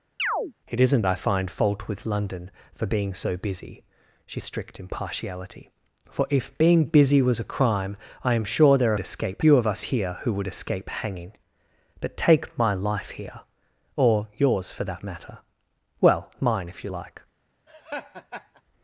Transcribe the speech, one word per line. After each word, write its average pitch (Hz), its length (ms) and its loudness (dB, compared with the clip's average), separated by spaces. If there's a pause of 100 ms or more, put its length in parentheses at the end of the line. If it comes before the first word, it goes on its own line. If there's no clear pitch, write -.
(640)
"It 117 140 -4
isn't 127 240 4
I 92 100 2
find 95 360 0
fault 104 360 -2
with 101 180 -8
London 101 440 -4 (220)
for - 140 -6
being 101 280 -2
so 95 220 -2
busy," - 480 -8 (420)
she - 180 -8
strict - 360 -10
impartiality, 92 920 -8 (360)
"for - 240 -2
if - 260 -2
being 165 280 6
busy 143 360 6
was 123 180 2
a 110 60 -4
crime, 101 520 -2 (260)
I 123 100 2
am 113 120 0
sure 139 340 6
there 117 200 2
escape - 440 -2
few 156 160 8
of 113 100 2
us - 220 0
here 95 320 -2
who 110 140 0
would 98 120 -2
escape - 440 -4
hanging. 92 440 -8 (640)
But - 200 -6
take - 400 2
my 110 160 2
life 101 360 -4
here, - 300 -12 (560)
or 110 400 2
yours 120 340 2
for - 140 -6
that 92 180 -8
matter. 98 360 -12 (640)
Well, 95 360 4
mine 107 300 -2
if - 160 -14
you 101 60 -6
like. 90 340 -10 (1600)